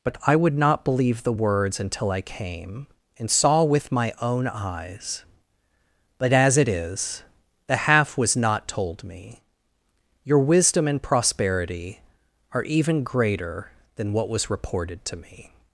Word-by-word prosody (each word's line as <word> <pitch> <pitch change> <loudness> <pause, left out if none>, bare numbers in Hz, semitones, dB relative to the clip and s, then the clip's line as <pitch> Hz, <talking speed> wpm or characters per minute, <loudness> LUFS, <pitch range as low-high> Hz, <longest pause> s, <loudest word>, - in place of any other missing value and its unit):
But 125 -1 -4
I 140 - +5
would 160 -2 +2
not 150 +1 +2
believe 125 -4 0
the 120 - -1
words 100 -3 -1
until 100 0 -4
I 95 0 -3
came 95 - -11 0.3
and 110 -2 -8
saw 150 +5 +5
with 145 -2 +1
my 120 -3 -1
own 125 +2 -2
eyes; 95 -4 -8 0.9
but 130 0 0
as 135 +1 +6
it 145 -6 +4
is, 85 -5 -4 0.5
the - - +2
half 150 -2 +4
was 120 -3 +3
not 110 -3 0
told 90 -5 -6
me; - - -17 0.8
your 145 +1 +4
wisdom 165 +2 +5
and 140 -2 -2
prosperity 95 -5 -1 0.5
are - - -1
even 155 -2 0
greater 100 -10 -3 0.3
than 105 -2 -5
what 110 +1 -2
was 110 -2 -2
reported 85 -1 -6
to - - -7
me." - - -21
120 Hz, 150 wpm, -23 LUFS, 100-140 Hz, 0.9 s, as